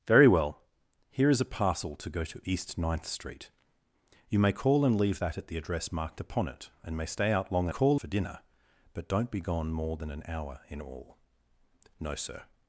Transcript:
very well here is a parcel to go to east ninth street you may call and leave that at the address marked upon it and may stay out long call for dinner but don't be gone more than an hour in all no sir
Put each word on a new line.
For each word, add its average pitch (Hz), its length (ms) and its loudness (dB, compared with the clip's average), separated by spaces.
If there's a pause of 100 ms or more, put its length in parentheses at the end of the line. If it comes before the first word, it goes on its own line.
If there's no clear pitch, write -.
very 131 200 10
well 80 360 4 (460)
here 135 200 2
is 131 120 4
a 127 40 2
parcel 87 500 -2
to - 140 -10
go 82 140 -4
to - 200 -10
east - 340 -4
ninth 82 280 -2
street - 460 -12 (800)
you 104 100 2
may 101 140 4
call 143 320 2
and 117 120 4
leave 101 240 2
that 87 180 -4
at - 100 -10
the 85 100 -8
address 80 340 -4
marked 80 300 -6
upon - 260 -2
it - 220 -12 (140)
and 80 140 -8
may 80 80 -4
stay 104 260 -2
out 98 200 0
long 90 180 2
call 139 320 2
for 107 100 -4
dinner 92 340 -4 (520)
but - 160 -10
don't 113 220 0
be 101 100 -4
gone 82 320 -2
more 80 240 -2
than 76 140 -6
an 73 160 -8
hour 76 420 -8
in 73 120 -10
all 65 380 -14 (800)
no 73 160 -6
sir - 300 -10 (240)